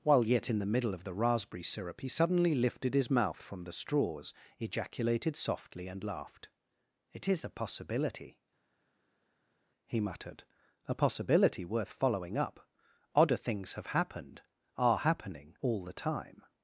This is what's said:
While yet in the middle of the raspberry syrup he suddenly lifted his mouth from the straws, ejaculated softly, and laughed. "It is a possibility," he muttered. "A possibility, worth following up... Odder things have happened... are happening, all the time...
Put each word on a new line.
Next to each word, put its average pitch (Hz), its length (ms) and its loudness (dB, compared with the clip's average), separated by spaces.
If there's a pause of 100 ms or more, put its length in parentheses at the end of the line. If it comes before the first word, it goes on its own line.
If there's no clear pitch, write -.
While 139 220 6
yet 113 240 2
in 113 80 2
the 101 140 0
middle 117 240 2
of 87 80 -12
the 95 100 -6
raspberry 113 480 0
syrup 90 400 -4
he 131 60 -4
suddenly 175 480 4
lifted 123 400 0
his 135 160 2
mouth 113 280 2
from 90 260 -10
the 87 80 -6
straws, 87 600 -2 (240)
ejaculated 117 760 -2
softly, - 520 -4
and 95 160 -8
laughed. 87 460 -8 (640)
"It - 160 -4
is 190 180 2
a 98 60 -8
possibility," 110 920 -4 (1400)
he 120 140 -2
muttered. 95 460 -6 (420)
"A 127 80 -2
possibility, 131 680 2
worth 104 300 -4
following 101 460 -2
up... - 280 -6 (460)
Odder 147 240 6
things 101 360 -4
have - 240 -4
happened... 80 440 -6 (360)
are 120 200 6
happening, 85 640 -2
all 110 240 0
the 90 160 -8
time... 143 420 -6 (220)